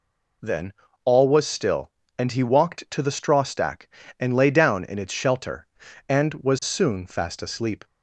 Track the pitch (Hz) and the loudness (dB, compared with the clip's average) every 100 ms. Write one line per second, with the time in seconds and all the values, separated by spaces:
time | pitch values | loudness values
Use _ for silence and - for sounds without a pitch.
0 | _ _ _ _ 110 82 92 _ _ _ | _ _ _ _ -6 -4 -6 _ _ _
1 | - 123 135 151 147 - 104 76 67 _ | 4 4 6 4 2 -4 -2 -2 -6 _
2 | _ - 123 120 120 135 170 - - - | _ -6 -4 -2 2 2 2 -4 -10 -6
3 | 139 - - 143 131 - 80 71 - - | -4 -4 0 0 0 -4 -4 -6 -20 -20
4 | - - 127 123 139 139 156 98 - 101 | -20 -6 -2 2 4 6 4 2 -4 -8
5 | 95 - 135 131 - 64 _ _ - - | -8 -2 -2 -2 -4 -10 _ _ -20 -20
6 | - 139 151 - 131 135 - - 170 95 | -2 0 0 -2 0 0 -2 -2 0 0
7 | 90 - 85 - 87 - 113 95 - _ | -6 -6 -6 -8 -12 -6 -6 -6 -12 _